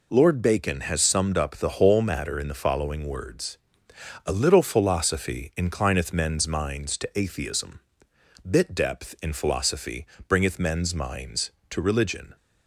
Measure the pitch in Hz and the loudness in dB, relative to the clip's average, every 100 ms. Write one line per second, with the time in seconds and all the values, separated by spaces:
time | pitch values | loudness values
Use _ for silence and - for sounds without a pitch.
0 | _ 113 165 139 113 110 - 69 - 76 | _ 6 6 6 2 2 0 -6 -4 0
1 | - 98 98 87 73 - - - 98 107 | 2 2 2 0 -2 -2 -4 4 6 6
2 | 110 80 71 73 73 69 - 69 73 76 | 2 -2 -4 -6 -6 -2 -2 0 -4 -6
3 | 73 67 - - - - _ _ _ - | -6 -8 -10 -10 -12 -12 _ _ _ -20
4 | - - - 98 147 185 160 113 98 85 | -18 -10 -4 2 6 6 6 2 4 2
5 | - 78 - 62 69 - 90 - 101 92 | 0 -4 -6 -8 -8 -4 -4 0 2 2
6 | 85 87 80 78 80 78 71 71 73 - | 0 -2 -2 -2 -2 -2 -4 -6 -8 -8
7 | - 101 98 - 76 - 50 - _ _ | -6 -4 -4 -6 -6 -6 -8 -18 _ _
8 | _ _ _ _ 92 151 180 85 67 71 | _ _ _ _ 0 2 2 -2 -2 -2
9 | - - 80 73 76 64 - - - 60 | -14 -8 -6 -2 -2 0 -2 -4 -10 -10
10 | - - - 92 95 - 87 80 85 78 | -14 -20 0 2 2 0 -2 -2 -4 -4
11 | 64 65 65 55 - _ _ - 87 113 | -6 -8 -8 -8 -8 _ _ -2 0 2
12 | 117 - - - _ _ | 0 -4 -12 -20 _ _